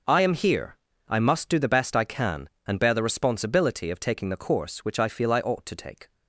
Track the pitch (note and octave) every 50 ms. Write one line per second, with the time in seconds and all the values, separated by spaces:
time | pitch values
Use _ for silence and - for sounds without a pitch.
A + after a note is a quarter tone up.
0 | _ - D3 F3 F#3+ F#3 F3 - - G3 C#3+ E2 A#1 - - _ _ _ _ _
1 | _ - A2+ A2 A2+ B2+ D#3+ D#3+ - _ F3 D#3+ C#3 A#2 B2+ C3 B2 - - A#2
2 | A2 - - - B2+ G2+ D#2+ C#2+ C2+ - _ _ _ - G#2 F#2 A#2 A#2 A#2 A2+
3 | A2 A2+ - - - C3 A#2 G#2 - G#2+ - A#2 - C3 - - - E2 F2+ -
4 | - B2 A2+ - G2+ F#2+ F#2+ - - - - G#2 D2+ - - - - G#2+ - -
5 | A2+ A2 - - A#2+ A#2 A#2 A#2+ - A#2 A#2+ - _ - - - - C2 - _
6 | - _ _ _ _